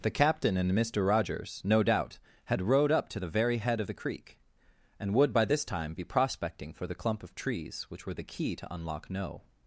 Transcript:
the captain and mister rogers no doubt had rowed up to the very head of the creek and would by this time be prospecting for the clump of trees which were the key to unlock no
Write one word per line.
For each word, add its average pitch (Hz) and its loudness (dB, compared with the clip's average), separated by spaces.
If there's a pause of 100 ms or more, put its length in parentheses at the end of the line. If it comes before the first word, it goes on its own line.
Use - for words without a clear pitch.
the 110 2
captain 143 4
and 92 2
mister 107 2
rogers 98 0
no 107 4
doubt 95 2 (280)
had 95 0
rowed 139 4
up 151 2
to - -6
the 90 -4
very 113 2
head 113 0
of 101 -2
the 104 -8
creek - -8 (580)
and 101 -2
would 127 4
by 113 4
this 131 0
time 80 -4
be 87 -6
prospecting 87 -4
for 92 -6
the 85 -6
clump 110 -4
of - -16
trees 90 -6
which - -10
were 92 -6
the 82 -8
key 117 -4
to - -10
unlock 82 -6
no 95 -6 (240)